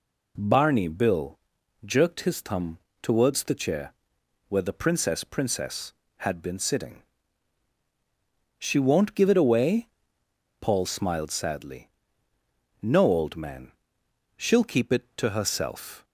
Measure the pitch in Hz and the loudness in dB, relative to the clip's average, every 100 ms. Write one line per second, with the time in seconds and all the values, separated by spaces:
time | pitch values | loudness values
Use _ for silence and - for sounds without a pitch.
0 | _ _ _ - 104 123 151 127 87 82 | _ _ _ -6 2 4 4 2 0 0
1 | 117 87 69 - _ _ _ _ 104 123 | 2 2 -4 -14 _ _ _ _ -2 2
2 | 170 - 185 - - 95 87 82 _ _ | 2 0 -6 -6 -6 -4 -4 -10 _ _
3 | - 113 127 - - 143 - 78 71 _ | 0 4 4 2 -4 -4 -4 -4 -8 _
4 | _ _ _ _ _ 98 95 - 160 170 | _ _ _ _ _ -2 -2 -2 -2 0
5 | - 80 - - 127 - 67 - - _ | -2 -4 -6 -6 -4 -4 -6 -8 -12 _
6 | _ _ 101 87 90 92 - 135 65 - | _ _ -6 -4 -6 -6 -4 -4 -6 -18
7 | _ _ _ _ _ _ _ _ _ _ | _ _ _ _ _ _ _ _ _ _
8 | _ _ _ _ _ _ - 143 135 156 | _ _ _ _ _ _ -2 2 4 4
9 | 208 - 190 190 135 113 139 226 - _ | 2 2 4 4 4 4 2 0 -4 _
10 | _ _ _ _ _ _ - 98 92 - | _ _ _ _ _ _ 0 0 0 -4
11 | 95 85 76 - 85 73 69 64 - _ | -2 -2 -4 -6 -6 -8 -10 -16 -18 _
12 | _ _ _ _ _ _ _ _ 107 165 | _ _ _ _ _ _ _ _ 2 4
13 | 165 85 76 82 76 65 64 _ _ _ | 4 2 0 -6 -10 -12 -18 _ _ _
14 | _ _ _ _ - 233 - 131 117 123 | _ _ _ _ 2 2 4 0 2 -2
15 | _ - 117 104 98 - 67 - - - | _ -4 -4 -2 -4 -4 -6 -8 -16 -18
16 | _ | _